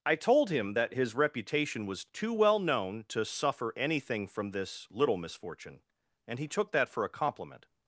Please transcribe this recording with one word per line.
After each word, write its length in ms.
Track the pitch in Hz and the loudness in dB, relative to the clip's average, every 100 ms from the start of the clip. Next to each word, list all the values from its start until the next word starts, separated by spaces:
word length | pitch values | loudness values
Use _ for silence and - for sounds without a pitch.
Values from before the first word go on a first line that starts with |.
I 120 | 147 | 4
told 340 | 156 - 285 247 | 4 6 6 6
him 240 | 147 101 | 2 2
that 220 | 104 117 | 0 0
his 200 | 127 123 | 2 0
reputation 680 | 113 147 127 104 151 147 117 | 2 2 0 -2 -2 -2 -4
was 200 | 101 95 | -4 -6
too 280 | - - 220 | -8 -6 -4
well 280 | 226 214 214 | 4 4 4
known 440 | 175 127 95 110 107 | 2 0 -2 -6 -6
to 160 | 113 | -4
suffer 520 | 110 - 147 - 117 - | -4 0 -2 -2 -6 -2
anything 520 | 139 156 - 113 98 | -2 -2 -2 -4 -4
from 240 | - 101 | -6 -4
this 340 | 98 95 - - | -4 -6 -10 -14
little 260 | 101 139 95 | 0 0 0
misfortune, 640 | 82 - 87 78 80 69 _ _ _ _ | -4 -12 -14 -12 -16 -20 _ _ _ _
and 140 | - 120 | -12 -10
he 80 | 151 | -6
took 240 | - 202 | -4 0
that 180 | 147 123 | 0 0
for 160 | - | -2
a 40 | 98 | -4
compliment. 580 | - 147 - 78 64 _ _ | -2 -4 -4 -14 -16 _ _